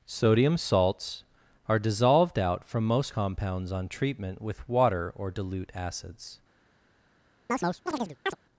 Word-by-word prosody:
Sodium 120 +6 +4
salts 95 - +1 0.5
are 110 0 +4
dissolved 125 - +5
out 90 -1 0
from 115 -2 -2
most 130 +4 +1
compounds 95 -2 -4
on 95 0 -5
treatment 110 -9 -4
with 105 -2 -8
water 120 -9 +2
or 100 -2 -7
dilute 95 0 -7
acids. 90 -1 -9
105 Hz, 105 wpm, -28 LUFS, 95-120 Hz, 0.5 s, dissolved